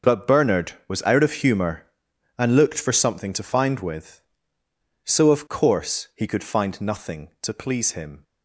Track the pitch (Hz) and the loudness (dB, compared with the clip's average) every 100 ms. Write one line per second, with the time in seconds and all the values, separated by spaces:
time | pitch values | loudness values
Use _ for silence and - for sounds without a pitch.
0 | 123 98 - 139 135 90 85 - _ 95 | 4 2 4 4 4 0 -2 -12 _ -4
1 | - 131 147 - 139 104 87 80 _ _ | 2 2 2 2 0 2 0 -4 _ _
2 | _ _ _ - 120 127 151 - - 123 | _ _ _ -2 2 4 4 0 -2 0
3 | 123 101 98 92 - 127 135 135 92 80 | 0 -2 -8 -8 -4 -2 0 -2 -6 -8
4 | - - _ _ _ _ _ _ _ _ | -12 -20 _ _ _ _ _ _ _ _
5 | - - 156 147 - - 143 92 - - | -4 4 4 4 -2 0 2 2 -4 -10
6 | - _ 110 104 - 110 98 - 104 98 | -10 _ -4 -4 -2 -2 -2 -4 -6 -6
7 | - 80 73 _ - - 131 127 110 - | -8 -12 -14 _ -10 -8 -6 -4 -4 -6
8 | 78 71 _ _ | -14 -16 _ _